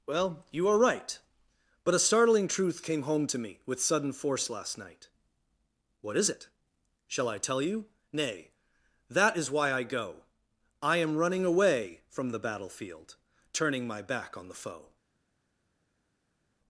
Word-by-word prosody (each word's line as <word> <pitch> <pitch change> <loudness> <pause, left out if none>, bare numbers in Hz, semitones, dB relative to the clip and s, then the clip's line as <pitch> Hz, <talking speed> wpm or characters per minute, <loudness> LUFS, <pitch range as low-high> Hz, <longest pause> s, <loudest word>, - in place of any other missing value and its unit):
Well, 180 +3 -2
you 175 +5 0
are 210 0 +5
right; 250 +2 +2 0.6
But 175 - +2
a 180 - +5
startling 215 +1 +6
truth 170 -3 -1
came 160 -2 -2
home 150 0 0
to 130 - -1
me 110 -7 -9
With 130 -1 -4
sudden 145 -4 +2
force 135 -2 -1
last - - -7
night. - - -18 0.9
What - - -8
is - - +5
it? - - -8 0.6
Shall - - -1
I 105 -3 -5
tell 130 +7 -1
you? 210 +9 -3 0.3
Nay, 150 -1 -4 0.6
that 205 +4 +5
is 155 -5 -1
why 145 -1 +2
I 130 -1 0
go. 120 - -6 0.6
I 170 - +3
am 155 -2 +1
running 180 +3 +1
away 175 - +3
from 130 -3 -5
the 115 - -5
battlefield 110 -3 -9 0.4
Turning 135 -6 0
my 105 -2 -8
back 100 - -6
on - - -16
the - - -14
foe. - - -13
155 Hz, 155 wpm, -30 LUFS, 130-180 Hz, 0.9 s, startling